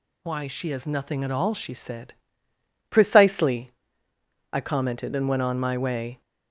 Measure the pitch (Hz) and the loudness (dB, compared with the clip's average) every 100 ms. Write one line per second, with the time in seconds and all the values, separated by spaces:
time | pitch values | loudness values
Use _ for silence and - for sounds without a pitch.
0 | _ _ 165 151 143 - 165 135 151 147 | _ _ -6 -6 -6 -8 -6 -6 -4 -6
1 | 135 139 135 131 185 214 - 123 - 117 | -4 -4 -2 -2 -2 -4 -10 -12 -10 -12
2 | 120 - _ _ _ _ _ _ _ 226 | -12 -20 _ _ _ _ _ _ _ 4
3 | 202 220 202 - 147 120 127 _ _ _ | 8 8 8 4 0 -2 -8 _ _ _
4 | _ _ _ _ _ 143 - 139 131 120 | _ _ _ _ _ -8 -2 -2 -2 -4
5 | 120 139 135 131 127 127 127 123 131 120 | -4 -2 0 0 0 -2 -2 -2 -2 -4
6 | 117 127 _ _ _ | -6 -12 _ _ _